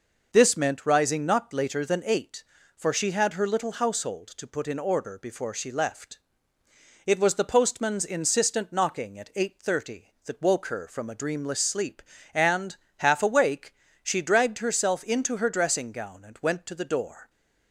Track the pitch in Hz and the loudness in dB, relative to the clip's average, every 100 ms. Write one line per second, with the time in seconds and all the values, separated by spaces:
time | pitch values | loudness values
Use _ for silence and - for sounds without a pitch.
0 | _ _ _ 208 247 - 143 139 147 147 | _ _ _ 6 6 4 0 0 4 4
1 | 147 151 151 220 - 139 135 143 147 180 | 4 0 2 0 0 -4 -2 -2 -2 -2
2 | 214 202 - - _ _ _ _ 160 151 | 0 -2 -2 -18 _ _ _ _ -2 0
3 | 202 185 208 175 202 220 226 - 233 - | -2 0 0 0 -2 -2 -4 -2 -2 0
4 | 120 87 92 - 131 147 147 147 175 175 | -4 -8 -12 -16 -10 -6 -4 -4 0 -2
5 | 110 98 120 - 120 107 131 131 156 - | -2 -12 -12 -6 -6 -6 -6 -2 -2 -4
6 | - - _ _ _ _ _ _ _ _ | -20 -20 _ _ _ _ _ _ _ _
7 | - 190 196 196 202 247 247 - 220 208 | -2 2 2 2 2 4 4 0 -4 -4
8 | - 170 160 240 226 226 196 185 180 - | -4 -4 0 0 0 -2 -4 0 0 0
9 | 107 101 104 202 - _ - 165 - 104 | -10 -10 -10 -4 -4 _ -2 -2 -4 -16
10 | _ _ - 135 175 185 - 107 - - | _ _ -14 -2 2 2 0 -8 -6 -8
11 | 117 113 143 151 139 139 - 202 180 - | -8 -6 -6 -4 -4 -2 -2 -2 -4 -8
12 | _ - - 160 165 180 190 - _ _ | _ -20 -6 2 2 2 -4 -14 _ _
13 | 143 147 208 269 185 143 - _ _ _ | 4 4 4 4 4 0 -12 _ _ _
14 | - 190 151 220 247 214 233 220 196 180 | -4 -4 2 4 4 -2 -4 0 0 -2
15 | 208 240 254 226 233 185 170 151 120 113 | -2 -2 -2 -2 -2 0 0 0 -4 -10
16 | 104 95 104 113 156 175 - 165 151 147 | -12 -14 -20 -2 -2 -2 -8 -10 -2 -2
17 | 92 - - _ _ _ _ | -2 -10 -20 _ _ _ _